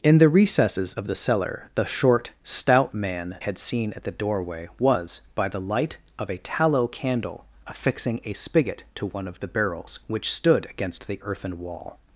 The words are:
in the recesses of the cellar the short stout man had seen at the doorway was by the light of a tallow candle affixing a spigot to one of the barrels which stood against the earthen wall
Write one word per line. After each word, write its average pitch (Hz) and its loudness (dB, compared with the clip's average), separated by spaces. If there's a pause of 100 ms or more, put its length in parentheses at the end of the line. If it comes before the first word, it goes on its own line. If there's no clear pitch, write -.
in 156 8
the 156 8
recesses 139 4
of 104 -6
the 101 -2
cellar - -2
the 110 0
short - 2 (140)
stout - 2
man 92 -6
had 98 -6
seen 113 0
at - -14
the 98 -4
doorway 87 -4 (100)
was 110 0 (120)
by 98 0
the 95 -6
light 107 -2 (220)
of 104 -6
a 90 -6
tallow 147 0
candle 120 -6 (200)
affixing - -2
a 107 -6
spigot - 0 (100)
to 104 -6
one 98 -8
of 90 -12
the 98 -6
barrels 92 -2
which 110 -4
stood - 2
against - -6
the 101 -6
earthen 95 -8
wall 87 -12 (180)